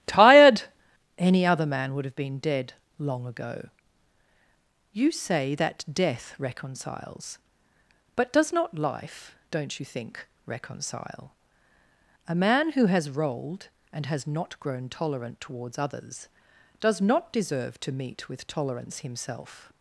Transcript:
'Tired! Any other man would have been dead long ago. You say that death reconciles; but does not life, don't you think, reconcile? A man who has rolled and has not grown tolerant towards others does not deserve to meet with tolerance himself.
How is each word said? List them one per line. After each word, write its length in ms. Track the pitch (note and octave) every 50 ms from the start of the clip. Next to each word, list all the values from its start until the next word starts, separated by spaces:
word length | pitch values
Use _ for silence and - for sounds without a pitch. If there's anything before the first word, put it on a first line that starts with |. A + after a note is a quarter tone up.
| _
'Tired! 560 | - - F#3 G#3 A#3+ C4+ D4 D4 C#4 A3+ - - - _ _ _ _ _ _ _ _ _
Any 280 | - F3 F#3 F#3 F#3 F3+
other 200 | F3 F3 D3+ D#3+
man 280 | D3 C#3 C3 C3 C3+ C3+
would 120 | C#3+ C3
have 100 | C3+ -
been 240 | - C#3 C3+ C3+ C3+
dead 340 | - D#3 C#3+ C3+ B2 A#2+ - _ _ _ _
long 280 | - D3+ C#3+ C3 B2 B2
ago. 440 | B2 A2+ - A#2+ A#2 A#2+ - - - _ _ _ _ _ _ _ _ _ _ _ _ _ _ _ _ _ _ _ _ _ _ _ _
You 200 | _ G#3 C4 D#4+
say 440 | E4 - - - F#3 D3+ C3+ C3+ D3
that 300 | D3 E3 - - - - -
death 420 | C#3+ - F#3 D#3+ B2 A#2 - - -
reconciles; 1000 | - C#3 B2 B2+ - - C3+ C3 - - C3+ - - - - - - - - - - _ _ _ _ _ _ _ _ _ _ _ _ _ _ _
but 160 | - B3 B3+
does 220 | - D4 D#4 D4+ E4+
not 260 | E4+ E4+ - - D#3
life, 540 | D3+ C#3 A#2+ A2 - - - - - - - _ _ _
don't 280 | - D#3 D3 C3+ - -
you 60 | C#3+
think, 400 | - - C3 A2+ A2+ - - - _ _ _ _
reconcile? 880 | - A#2 A#2+ - - C3 - - - - - - - - - - - _ _ _ _ _ _ _ _ _ _ _ _ _ _ _ _ _ _ _ -
A 80 | E3
man 360 | F3 F#3 G#3 A#3+ C#4 D#4 E4
who 140 | D4 C4+ A#3+
has 240 | F3+ F#3+ F3+ D3+ D3
rolled 580 | C3 C#3+ D#3 C#3+ A#2+ B2 C3 C#3+ F3 G3 - - _ _ _ _
and 160 | - D#3+ C#3
has 200 | B2+ D#3+ C#3 -
not 320 | D3+ D3 D#3 F3+ - - _
grown 300 | - D3 C3 B2+ B2+ B2
tolerant 520 | - - E3+ D#3 C#3+ C3 A#2 A#2+ - _
towards 380 | - - C3 A#2+ A#2+ B2 A#2+ -
others 500 | C#3+ C#3+ - A#2+ - B2 B2 - - _ _ _ _ _ _ _ _ _ _ _
does 220 | - A3 G#3 F3
not 320 | G3 G3+ C4 E4+ F4 -
deserve 480 | - A#3 F#3 - D3 C3 A#2+ B2 A#2+ -
to 120 | - -
meet 360 | C3 C3 C3 A#2+ A2 - - -
with 180 | C3 - -
tolerance 520 | - - D#3+ D3 C3+ B2 A#2+ A#2+ - - -
himself. 720 | - C3 A#2+ A#2+ - - A#2+ A#2+ - - - - - - _ _